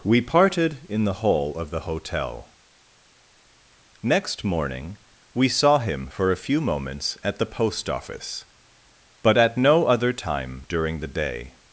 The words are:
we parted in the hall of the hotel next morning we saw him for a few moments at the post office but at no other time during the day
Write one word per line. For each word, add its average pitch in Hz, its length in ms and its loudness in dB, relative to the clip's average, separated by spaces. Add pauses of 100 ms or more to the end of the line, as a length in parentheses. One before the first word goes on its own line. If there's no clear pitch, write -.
we 113 160 4
parted 165 600 2 (100)
in 107 140 0
the 98 180 -2
hall 76 340 2
of 80 140 -6
the 80 120 -4
hotel 71 680 -6 (1500)
next 160 420 -2
morning 80 540 -4 (380)
we 131 120 2
saw 147 300 4
him 76 320 -4
for 92 220 0
a 87 60 2
few 143 240 -2
moments 71 640 -4
at - 140 -4
the 110 80 0
post - 420 -4
office - 560 -8 (760)
but 110 140 6
at 117 200 4
no 147 300 6
other 123 260 2
time 65 560 -6
during 80 320 -2
the 73 80 -8
day 64 460 -6 (180)